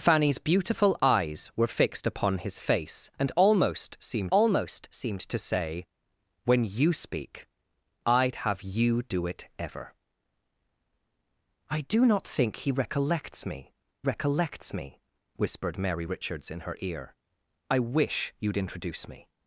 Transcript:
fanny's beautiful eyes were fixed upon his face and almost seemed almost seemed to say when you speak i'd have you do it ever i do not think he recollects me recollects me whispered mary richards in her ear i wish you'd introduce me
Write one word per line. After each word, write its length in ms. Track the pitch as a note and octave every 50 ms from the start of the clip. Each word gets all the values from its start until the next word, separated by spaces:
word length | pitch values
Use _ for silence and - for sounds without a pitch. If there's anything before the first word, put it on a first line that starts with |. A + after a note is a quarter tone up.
fanny's 380 | - F3 D#3+ D#3 D3+ D3 C3+ -
beautiful 580 | _ D3+ E3+ G3 F3 - G#3+ - G#3 G3 F#3 -
eyes 520 | - C3+ A#2+ G2+ F2 D#2 D#2 - - - _
were 120 | - A#2
fixed 400 | A#2 - - C#3 A2 - - -
upon 320 | A2 - - - G2 F#2+ F2+
his 180 | - G#2 -
face 540 | - - - B2 F#2 D#2 - - - - - _ -
and 120 | C#3 C3+ -
almost 640 | E3+ F#3+ G#3 A3 G3 C#3 F#2+ E2+ - - - - _
seemed 320 | - - - A2 F#2+ F2+
almost 580 | F#3 G3+ A3+ A#3 F#3+ B2 F#2 - - - - -
seemed 300 | - - - A#2 G2+ F#2
to 180 | - - B2 A2
say 480 | - - A2 F#2+ E2+ D#2+ D#2+ F2 - _ _ _ _ _ _ _ _ _ _ _ _
when 180 | A#2+ B2 B2 A#2
you 280 | G2+ G2 A2+ C#3 F3
speak 540 | E3 - - - - D#2 C#2 _ - - - _ _ _ _ _ _ _ _ _ _ _ _ A#2+
i'd 260 | A#2+ B2 C3 C3 - -
have 220 | - A2+ G2+ - -
you 400 | G2 F#2+ A2 A#2+ A#2+ A#2 A#2+ A#2+
do 240 | _ F#2+ F2+ E2+ F2
it 200 | F2+ - - - _ -
ever 340 | E2+ D#2 - C2+ - - _ _ _ _ _ _ _ _ _ _ _ _ _ _ _ _ _ _ _ _ _ _ _ _ _ _ _ _ _ _ _ _ _ _ _ _
i 120 | D3 D#3
do 240 | C#3+ _ G3 A3+ B3+
not 200 | A#3+ G#3+ F#3+ -
think 300 | - - - C3 A2 -
he 160 | - - C#3+
recollects 760 | B2+ C3+ B2 - - C#3+ C#3 D3 E3+ D#3 - - - - -
me 260 | G3 D#3+ C#3 C3 _ _ _ _ _ _ _
recollects 720 | - C#3 B2 - - C#3+ C#3+ D#3 F3 D3 - - - - -
me 260 | F2+ C#2+ C2+ - _ _ _ _ _ _ _ _
whispered 420 | - G#2 G2 - - - F2+ E2
mary 280 | F#2+ F#2+ F#2+ E2+ E2+ E2
richards 480 | E2 F2+ - - - E2+ D2+ - -
in 80 | E2 E2+
her 160 | - F2+ E2 -
ear 340 | G2 F#2 E2+ D2 C2 - _ _ _ _ _ _ _ _ _ _ _ _
i 80 | C#3 C3
wish 520 | A#2+ A#2 B2 D#3+ C#3+ - - - - - _ _
you'd 180 | G#2 G#2 F#2+
introduce 500 | G2+ F#2+ F2+ - F2 - F2 E2 - -
me 200 | - C2+ A#1 - _ _ _ _